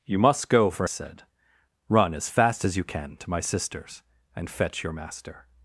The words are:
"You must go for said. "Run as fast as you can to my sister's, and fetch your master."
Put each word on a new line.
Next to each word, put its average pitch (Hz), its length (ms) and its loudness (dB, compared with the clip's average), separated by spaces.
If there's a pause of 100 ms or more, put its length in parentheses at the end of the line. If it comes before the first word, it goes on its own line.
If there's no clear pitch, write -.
"You 98 140 0
must 131 300 4
go 113 200 6
for 90 180 -2
said. - 380 -8 (640)
"Run 101 260 4
as 71 140 -8
fast 117 360 2
as 92 120 0
you 92 60 -2
can 73 340 -8
to - 120 -14
my 87 120 -2
sister's, - 640 -6 (320)
and 87 140 -8
fetch - 340 -4
your 80 100 -6
master." 80 540 -14 (180)